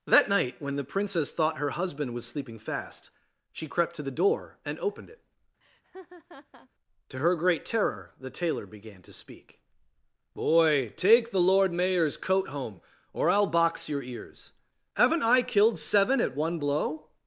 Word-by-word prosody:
That - - +6
night, 200 -11 +1
when 140 -1 -5
the 140 - -2
Princess 190 +1 0
thought 160 -1 -1
her 145 0 -1
husband 150 -8 -3
was 120 -1 0
sleeping 120 -2 -5
fast, 110 - -7 0.4
she 160 - -7
crept 170 +3 -1
to 150 - -6
the 135 - -4
door 170 +9 -1
and - - -5
opened 425 -2 -5
it. 470 - -21 1.9
To 130 - -7
her 170 +5 +2
great 175 0 +1
terror, 105 - -1
the 130 0 -9
tailor 165 - -2
began 105 -2 -15
to - - -15
speak. - - -9 0.7
"Boy, 155 -6 +3
take 230 +5 +5
the 190 - +1
Lord 190 0 +4
Mayor's 175 -3 +1
coat 190 0 0
home, 130 -10 -7 0.3
or - - +1
I'll 205 0 +3
box 165 -2 +1
your 140 -2 -3
ears. 125 -1 -10 0.5
Haven't 330 -2 +3
I 245 +2 +4
killed 210 -3 +3
seven 205 - +4
at 130 - -1
one 165 +3 -2
blow? 150 +1 -2
160 Hz, 165 wpm, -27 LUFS, 140-190 Hz, 1.9 s, That